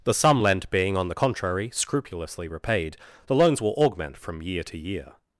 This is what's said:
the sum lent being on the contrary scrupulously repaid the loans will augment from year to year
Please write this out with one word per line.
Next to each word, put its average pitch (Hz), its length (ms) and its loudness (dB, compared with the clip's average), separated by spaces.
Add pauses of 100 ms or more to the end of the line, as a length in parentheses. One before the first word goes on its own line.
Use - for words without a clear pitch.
the 117 100 2
sum 143 300 6
lent 98 280 2
being 95 260 2
on 92 140 0
the 85 60 -6
contrary 107 600 -2
scrupulously 87 720 -6
repaid 82 520 -4 (300)
the 135 80 2
loans 151 260 4
will 107 120 0
augment 92 440 0
from 80 240 -10
year 87 220 -4
to - 140 -12
year 80 360 -8 (260)